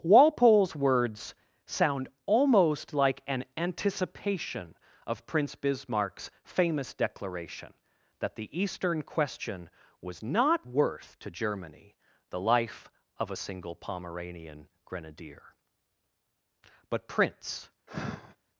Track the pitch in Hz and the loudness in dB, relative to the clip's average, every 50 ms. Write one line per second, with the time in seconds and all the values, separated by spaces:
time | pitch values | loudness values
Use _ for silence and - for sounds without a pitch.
0 | - 160 196 240 294 311 311 - 240 233 220 208 196 175 - 147 139 135 131 123 | 6 10 10 10 10 8 6 6 8 8 8 8 6 2 0 0 2 4 4 4
1 | 120 117 107 - - - - _ _ _ _ _ _ - - - 185 147 143 135 | 2 0 -2 -8 -14 -16 -16 _ _ _ _ _ _ -12 0 0 0 0 2 -4
2 | 131 - _ _ _ - 208 240 285 285 247 202 175 156 151 - - - 151 143 | -6 -8 _ _ _ 2 2 4 4 6 6 6 6 4 2 -2 -6 -4 0 2
3 | 139 135 131 - _ - 135 127 - _ _ - 170 180 175 - - 202 - - | 2 2 2 0 _ -4 -4 -4 -4 _ _ -4 -4 -4 -4 -2 -2 -2 0 -2
4 | 190 165 _ - - 208 202 170 - - - 113 87 82 - _ _ _ _ _ | -6 -6 _ -6 -4 -4 -4 -4 -6 -8 -8 -8 -8 -10 -16 _ _ _ _ _
5 | _ - 117 - _ - - 156 143 135 - _ - 139 139 127 - - 120 107 | _ -6 -6 -6 _ -2 -2 -2 -2 -2 -6 _ -2 -2 -2 -2 -4 -2 0 0
6 | 101 95 _ - - - _ _ _ - - - 180 170 160 147 135 - - - | 0 -2 _ -12 -16 -16 _ _ _ -4 0 0 2 2 2 -2 -4 -6 -2 -2
7 | 117 104 _ - 104 95 90 87 85 80 - - - - - _ _ _ _ _ | -2 -2 _ -6 -8 -6 -6 -6 -8 -8 -12 -14 -14 -16 -20 _ _ _ _ _
8 | _ _ _ _ - 101 _ - 113 - - 165 202 190 - - - 180 170 156 | _ _ _ _ -6 -6 _ -8 -10 -8 -4 -4 -4 -4 -4 -4 -2 -2 -2 -2
9 | 147 - - - 147 143 - - - 120 101 90 87 82 _ _ - _ _ _ | -6 -4 -2 -2 -2 -2 -4 -10 -8 -8 -8 -8 -10 -14 _ _ -20 _ _ _
10 | - 90 90 - 110 110 156 214 262 294 330 330 - 123 120 139 147 104 76 - | -10 -10 -10 -8 -6 -2 0 2 2 2 0 0 -4 -2 0 0 0 0 -2 -8
11 | - - - _ - 104 85 - 113 107 104 98 87 78 76 73 78 - _ _ | -16 -20 -20 _ -14 -12 -6 -4 -2 -2 -2 -4 -8 -12 -16 -20 -20 -20 _ _
12 | _ _ _ _ _ _ - 92 92 107 120 120 117 110 - - - - _ _ | _ _ _ _ _ _ -8 -4 2 2 2 2 2 -2 -10 -18 -20 -20 _ _
13 | _ _ _ _ 110 95 98 - - - 95 92 87 87 85 _ - - 98 90 | _ _ _ _ -6 -6 -6 -8 -8 -8 -10 -8 -8 -10 -12 _ -8 -8 -8 -8
14 | 90 87 85 87 87 87 87 85 82 78 76 76 78 _ _ _ _ - 98 87 | -8 -8 -10 -10 -10 -10 -12 -12 -12 -14 -14 -16 -18 _ _ _ _ -10 -10 -10
15 | 80 80 78 82 82 76 69 - - - _ _ _ _ _ _ _ _ _ _ | -10 -12 -14 -14 -14 -14 -14 -18 -20 -20 _ _ _ _ _ _ _ _ _ _
16 | _ _ _ _ _ _ _ _ _ _ _ _ _ - - _ _ _ - - | _ _ _ _ _ _ _ _ _ _ _ _ _ -20 -20 _ _ _ -4 -4
17 | _ - - - 196 113 - _ - - - - - - _ _ _ - - - | _ -4 0 0 0 0 0 _ -12 -12 -12 -12 -14 -18 _ _ _ -12 -10 -8
18 | - - - - - - - _ _ _ _ | -6 -8 -8 -10 -14 -20 -20 _ _ _ _